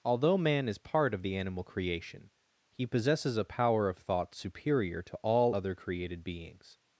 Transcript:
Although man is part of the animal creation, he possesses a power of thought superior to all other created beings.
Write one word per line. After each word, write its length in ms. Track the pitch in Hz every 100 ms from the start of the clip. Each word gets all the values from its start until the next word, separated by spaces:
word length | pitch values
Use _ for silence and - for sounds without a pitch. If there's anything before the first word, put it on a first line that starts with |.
Although 340 | 135 120 151 190
man 300 | 160 143 127
is 100 | 101
part 360 | - 156 139
of 100 | 101
the 140 | 98 95
animal 280 | 95 90
creation, 640 | - - 90 85 - - - _ _ _ _
he 160 | - 123
possesses 500 | 123 113 156 143 113
a 80 |
power 440 | 98 - 120 113 101
of 100 | 90
thought 360 | - 90 85
superior 680 | - 95 - 147 139 92 87
to 140 | - -
all 340 | 110 120 120
other 240 | 101 95 92
created 480 | - 90 87 87
beings. 540 | 85 85 80 - - - _